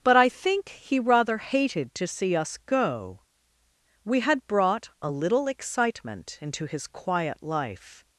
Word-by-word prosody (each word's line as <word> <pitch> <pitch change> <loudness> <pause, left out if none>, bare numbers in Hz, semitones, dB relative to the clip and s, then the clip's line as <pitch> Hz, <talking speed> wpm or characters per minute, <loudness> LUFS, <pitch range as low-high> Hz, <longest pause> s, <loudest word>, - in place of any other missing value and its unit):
But 250 -1 +8
I 250 0 +9
think 390 - -1
he 275 - -2
rather 235 -2 +4
hated 215 - -1
to 180 - -3
see 185 +1 -1
us 155 -1 -2
go. 120 - -1 0.8
We 250 +4 +2
had 270 +1 +1
brought 205 +1 +2
a 150 - -3
little 170 - +1
excitement 230 - -3
into 150 +1 -7
his 150 -2 -7
quiet 175 -5 -3
life. 150 - -6
205 Hz, 145 wpm, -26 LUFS, 150-255 Hz, 0.8 s, I